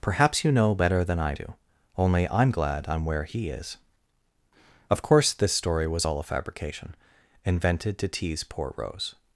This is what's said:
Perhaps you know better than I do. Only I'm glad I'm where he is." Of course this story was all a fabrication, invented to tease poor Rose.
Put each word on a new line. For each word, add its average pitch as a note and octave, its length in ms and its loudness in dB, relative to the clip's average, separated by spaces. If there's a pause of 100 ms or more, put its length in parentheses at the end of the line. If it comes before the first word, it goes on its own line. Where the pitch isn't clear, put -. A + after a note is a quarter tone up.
Perhaps C#3+ 420 2
you D#3 80 4
know A2 240 4
better F2+ 300 4
than F2 140 0
I D2+ 160 -2
do. - 200 -10 (420)
Only F2+ 340 4
I'm B2+ 200 4
glad D2 380 -2
I'm D#2+ 180 -2
where D2+ 200 -2
he A2 240 -6
is." - 280 -10 (1120)
Of - 120 2
course - 320 4
this - 180 2
story D#2+ 340 0
was E2 200 0
all D#2 160 0
a - 20 -8
fabrication, - 720 -8 (500)
invented F2+ 540 0
to - 80 -2
tease E2 380 -4
poor - 320 -8
Rose. - 400 -10 (180)